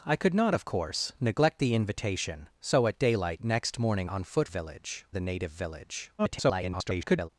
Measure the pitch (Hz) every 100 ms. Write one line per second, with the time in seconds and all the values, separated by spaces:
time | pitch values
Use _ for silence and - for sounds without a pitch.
0 | - 151 190 190 226 120 - 98 80 -
1 | - - 120 107 156 - 131 113 104 -
2 | 107 92 - 76 78 _ - 143 117 -
3 | 127 113 87 82 113 113 - - 113 101
4 | 90 98 92 - 151 92 80 80 - -
5 | _ 95 90 92 87 80 85 78 - -
6 | - - 214 - 139 95 92 90 - 92
7 | - 175 82